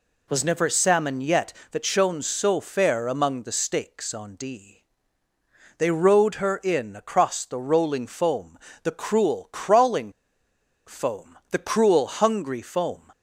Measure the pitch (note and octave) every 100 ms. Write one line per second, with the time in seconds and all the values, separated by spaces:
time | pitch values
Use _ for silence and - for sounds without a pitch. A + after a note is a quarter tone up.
0 | _ _ _ C#3 D3 E3+ E3 - F#3 E3+
1 | D3 C3 C3+ E3 - - - D#3 - G3
2 | F#3+ D#3+ C3 - G3+ F3 - - F#3 A#2
3 | A#2+ C#3 C#3+ C3 A#2 - - E3 - -
4 | - A2+ G#2 G2 C3 A#2+ G2 _ _ _
5 | _ _ _ _ _ _ - _ E3 D#3+
6 | F#3 G#3 G#3+ - G3 G3 F#3+ D#3+ G#2+ G2
7 | - F#3 D#3 - - B2+ B2+ D#3+ D#3+ C#3
8 | A#2 - F3 B2+ E2+ D#2+ - - E3 -
9 | - G#3+ F#3+ G#2+ - - - A3 B3+ F#3
10 | G#2+ _ _ _ _ _ _ _ _ -
11 | C3+ G2 - - _ F3+ - G#3+ G#3+ E3
12 | A#2 - A3 A3 C#3 B2 - F3+ E3 F#2
13 | _ _